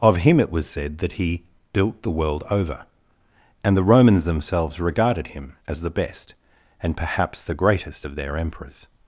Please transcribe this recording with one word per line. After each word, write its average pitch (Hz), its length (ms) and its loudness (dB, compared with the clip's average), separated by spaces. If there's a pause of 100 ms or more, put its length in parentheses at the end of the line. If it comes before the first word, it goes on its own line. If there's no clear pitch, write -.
Of 107 160 6
him 147 220 6
it 101 120 0
was 82 180 -2
said 76 300 -6
that 85 140 -4
he 85 300 -2 (300)
"built 104 300 0
the - 80 -4
world 78 380 -2
over," 90 360 -2 (760)
and 98 120 2
the 95 80 2
Romans 110 400 6
themselves 80 560 -2
regarded 87 480 -2
him 69 280 -14 (120)
as 76 140 -6
the 85 80 -4
best, - 460 -8 (460)
and 82 140 -2
perhaps - 480 -4
the 82 120 -6
greatest 90 500 -2
of 71 120 -10
their 73 220 -6
emperors. - 520 -8 (180)